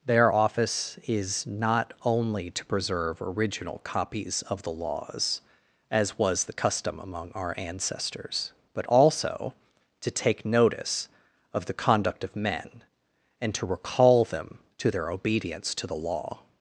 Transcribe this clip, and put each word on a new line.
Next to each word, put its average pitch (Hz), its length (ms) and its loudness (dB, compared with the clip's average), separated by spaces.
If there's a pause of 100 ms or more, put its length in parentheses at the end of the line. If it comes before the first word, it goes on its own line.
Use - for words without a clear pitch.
Their 117 260 6
office - 760 0
is 98 400 -2
not 113 480 0 (120)
only 110 460 0
to - 140 -8
preserve 87 560 -2
original 92 640 -4
copies 98 600 -4
of 95 200 -6
the 85 80 -4
laws, - 680 -4 (500)
as 110 260 0
was 95 280 2
the - 80 -10
custom - 460 -2
among 87 360 -10
our 90 220 -4
ancestors, - 960 -6 (220)
but 113 120 -4
also 127 680 4 (460)
to 120 100 -4
take - 340 0
notice - 640 2 (440)
of 101 120 -4
the 98 80 -6
conduct 104 500 2
of - 140 -8
men, 104 460 -6 (580)
and 110 140 -2
to - 100 -4
recall 120 600 6
them - 340 -6 (180)
to 120 140 2
their 87 200 -2
obedience 95 640 -2
to - 120 -6
the 87 80 -6
law. 82 480 -6 (180)